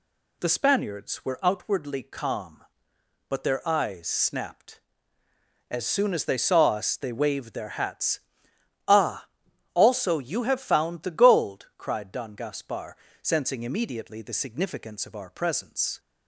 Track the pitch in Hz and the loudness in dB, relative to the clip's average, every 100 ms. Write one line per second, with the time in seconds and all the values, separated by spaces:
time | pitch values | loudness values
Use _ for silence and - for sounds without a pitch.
0 | _ _ _ _ 170 - 277 262 123 101 | _ _ _ _ -2 2 2 2 0 -8
1 | - - 131 131 185 190 - 190 143 135 | -10 -6 -6 0 0 0 -2 -2 0 -6
2 | - - 143 113 87 80 - _ _ _ | -8 -6 -2 -2 -6 -16 -20 _ _ _
3 | _ _ _ 135 147 131 165 160 120 92 | _ _ _ -4 0 -2 0 0 -2 -4
4 | 82 - - 135 101 - - - _ _ | -6 -2 -2 -4 -8 -12 -20 -20 _ _
5 | _ _ _ _ _ _ _ 123 - - | _ _ _ _ _ _ _ -6 -4 0
6 | 208 170 - 131 - 175 139 107 - - | 0 0 -2 -2 4 6 6 4 -4 -4
7 | 131 117 147 143 117 117 107 - 110 - | -6 0 0 0 -6 -8 -8 -4 -4 -4
8 | - - _ _ _ _ _ _ - 202 | -6 -6 _ _ _ _ _ _ 6 6
9 | 151 98 - _ _ _ _ 170 220 247 | 6 -2 -16 _ _ _ _ 6 6 6
10 | 185 160 120 196 226 262 - 160 165 170 | 0 -2 -2 -4 0 -2 2 2 2 -4
11 | 180 156 247 190 107 98 - _ - 113 | -8 6 8 8 4 -6 -20 _ -6 -6
12 | 98 127 113 104 113 - - 113 87 - | -4 -8 -8 -8 -10 -10 -8 -8 -8 -16
13 | - _ - 160 127 127 120 175 214 117 | -20 _ -2 -2 -2 -6 -4 -4 -4 -6
14 | - 110 110 107 123 117 180 120 113 104 | -8 -10 -8 -6 -6 -4 -4 -4 -10 -10
15 | 104 107 95 - 170 - - - - - | -10 -10 -12 -4 -2 -2 -6 -6 -6 -6
16 | _ _ | _ _